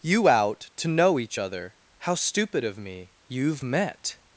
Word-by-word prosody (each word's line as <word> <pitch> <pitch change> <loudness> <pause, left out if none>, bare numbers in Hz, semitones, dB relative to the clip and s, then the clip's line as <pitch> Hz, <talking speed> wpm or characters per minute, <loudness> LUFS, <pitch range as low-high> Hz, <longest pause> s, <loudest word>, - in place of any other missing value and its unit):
You 190 +6 +4
out 105 0 +3
to 165 - -3
know 165 0 +4
each 115 -3 -5
other. 90 -1 -7 0.2
How 175 0 -1
stupid 205 - 0
of 110 -3 -5
me, 95 -3 -14 0.2
you've 135 +2 -3
met." 125 - -2
130 Hz, 165 wpm, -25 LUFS, -, 0.2 s, You